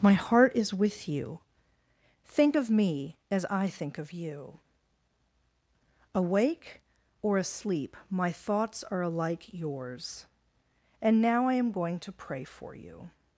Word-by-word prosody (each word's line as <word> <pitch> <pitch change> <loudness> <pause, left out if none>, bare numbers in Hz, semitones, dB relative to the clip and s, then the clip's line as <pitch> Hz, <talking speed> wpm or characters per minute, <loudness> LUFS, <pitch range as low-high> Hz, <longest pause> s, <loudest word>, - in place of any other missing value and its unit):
My 200 0 +10
heart 235 +6 +6
is 215 -3 +1
with 210 +1 0
you. 155 +1 -5 0.8
Think 295 0 +4
of 275 -6 +2
me 165 -9 +1
as 195 -2 0
I 195 0 +1
think 165 -4 -8
of 155 +2 -10
you. 155 -6 -10 1.6
Awake 200 - +1 0.4
or 210 -2 +2
asleep 180 -5 -3
my 185 -2 0
thoughts 220 +5 -2
are 185 -2 -1
alike 165 +1 -3
yours, 140 -8 -8 0.8
and 220 0 +5
now 235 +2 +4
I 260 - +3
am 245 -3 +1
going 175 -2 -3
to 195 +2 -12
pray 140 -7 -9
for - - -16
you. - - -17
190 Hz, 135 wpm, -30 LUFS, 165-220 Hz, 1.6 s, My